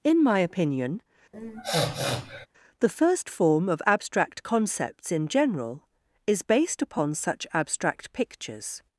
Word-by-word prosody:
In 315 Hz, +2 st, +6 dB
my 215 Hz, -8 st, +5 dB
opinion, 165 Hz, -, -1 dB, 1.8 s
the 235 Hz, -, +5 dB
first 345 Hz, +7 st, +2 dB
form 165 Hz, -1 st, +3 dB
of 165 Hz, -3 st, 0 dB
abstract 205 Hz, 0 st, +2 dB
concepts 220 Hz, -5 st, -1 dB
in 155 Hz, -2 st, 0 dB
general 155 Hz, -, 0 dB, 0.4 s
is 210 Hz, -4 st, +2 dB
based 290 Hz, +7 st, +2 dB
upon 150 Hz, -, -2 dB
such -, -, -3 dB
abstract -, -, -1 dB
pictures. 105 Hz, -2 st, -7 dB
190 Hz, 115 wpm, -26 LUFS, 155-235 Hz, 1.8 s, In